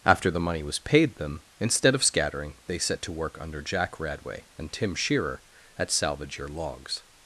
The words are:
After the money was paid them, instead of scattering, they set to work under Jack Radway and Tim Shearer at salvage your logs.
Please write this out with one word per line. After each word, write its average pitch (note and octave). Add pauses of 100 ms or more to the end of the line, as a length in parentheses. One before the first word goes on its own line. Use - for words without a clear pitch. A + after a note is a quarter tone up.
After F#2
the E2+
money E2+
was D2
paid D3
them, D2+ (160)
instead B2+
of C3+
scattering, D2 (100)
they F2
set -
to -
work D#2+
under D#2
Jack F2+
Radway C#2+ (120)
and D#2+
Tim G2
Shearer E2 (340)
at -
salvage D2
your C#2
logs. D2 (220)